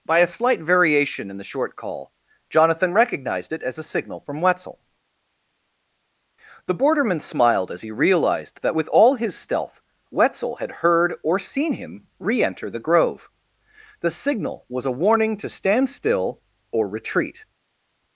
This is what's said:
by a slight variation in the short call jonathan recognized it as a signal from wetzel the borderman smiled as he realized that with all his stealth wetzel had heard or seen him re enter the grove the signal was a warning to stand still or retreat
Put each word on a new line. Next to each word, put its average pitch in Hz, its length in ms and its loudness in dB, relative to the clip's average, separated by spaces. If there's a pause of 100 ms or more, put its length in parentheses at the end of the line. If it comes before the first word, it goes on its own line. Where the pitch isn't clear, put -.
by 165 140 4
a 175 80 6
slight 233 320 0
variation 151 680 2
in 98 80 -10
the 98 60 -10
short 123 320 -6
call 82 360 -8 (380)
jonathan 165 420 4
recognized 139 600 0
it 160 100 -6
as 127 160 -6
a 156 60 -8
signal - 380 -6
from 147 180 -8
wetzel 180 400 -2 (1900)
the 180 80 -2
borderman 247 460 2
smiled 113 500 2
as 90 120 -8
he 110 100 -10
realized 113 680 0
that 110 140 0
with 156 160 0
all 233 260 6
his 208 200 -4
stealth - 460 -4 (300)
wetzel 139 460 0
had - 260 -8
heard 170 400 2
or 175 160 0
seen 285 340 -4
him 95 340 -12 (120)
re 220 240 0
enter 101 260 -4
the 113 100 -8
grove 131 500 2 (720)
the 170 100 0
signal 170 580 -4
was 123 160 -4
a 131 60 0
warning 214 460 0
to 127 120 -8
stand 240 400 0
still 107 520 -2 (300)
or 110 160 0
retreat - 580 -4 (720)